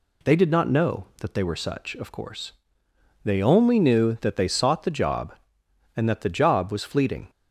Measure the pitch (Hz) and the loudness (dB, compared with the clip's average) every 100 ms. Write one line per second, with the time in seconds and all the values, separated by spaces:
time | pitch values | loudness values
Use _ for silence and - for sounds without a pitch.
0 | _ _ - 160 175 165 143 131 165 - | _ _ 2 4 4 2 2 2 0 -4
1 | - _ 104 - 90 82 - - - - | -12 _ -8 -4 -4 -4 -6 -8 -12 -12
2 | - - - - - _ _ _ _ _ | -12 -12 -14 -12 -16 _ _ _ _ _
3 | _ _ 110 98 101 190 240 240 151 113 | _ _ -2 0 4 4 4 4 4 4
4 | 113 113 107 - 92 - 127 156 - 143 | 2 0 -4 -2 -2 0 -2 -2 -4 -2
5 | 78 62 60 - _ _ _ _ _ - | -2 -2 -8 -14 _ _ _ _ _ -4
6 | 113 110 104 85 156 117 95 104 - 143 | -2 -2 -4 0 2 2 -2 -8 -4 -2
7 | 135 76 - _ _ | -2 -4 -12 _ _